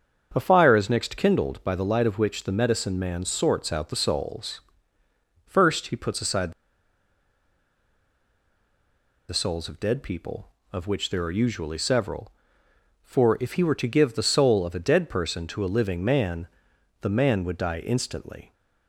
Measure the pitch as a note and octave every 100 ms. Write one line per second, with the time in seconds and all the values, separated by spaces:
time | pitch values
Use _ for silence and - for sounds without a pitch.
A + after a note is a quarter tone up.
0 | _ _ _ - - F#3 D#3 A2 G2+ A#2
1 | - - G3+ E3 C#2 - - F#2 G2 A2+
2 | A#2 G2 G#2 - - G2 A#2+ A2+ G2+ F#2
3 | F#2 F2 F#2 - E3 G2 - D#2+ - -
4 | - D2 - - - - _ _ _ _
5 | _ _ _ _ _ F#3+ F3 - - A#2
6 | - - A2 G2+ F2 - _ _ _ _
7 | _ _ _ _ _ _ _ _ _ _
8 | _ _ _ _ _ _ _ _ _ _
9 | _ _ - F#2+ G2+ E2+ E2 - G#2 C3+
10 | - F2 - - - _ _ G2 G2 G2
11 | - F#2 E2+ F#2 A#2+ G#2 D#2 D#2+ - B2+
12 | F#2+ - - _ _ _ _ _ _ _
13 | _ - A#2+ G#2+ B2 - E3+ C3+ B2 C#3
14 | C#3+ A2+ - - C3+ G#2+ F2 F2+ F2 E3
15 | E3 F#2+ E2 F2 E2 - F#2+ A2 G2+ F2
16 | G2 C#3+ F#2+ E2+ E2+ _ _ _ _ _
17 | G2+ G#2 C#3 G2+ F2 F2 F2+ E2 - B2
18 | - - - D#2 - _ _ _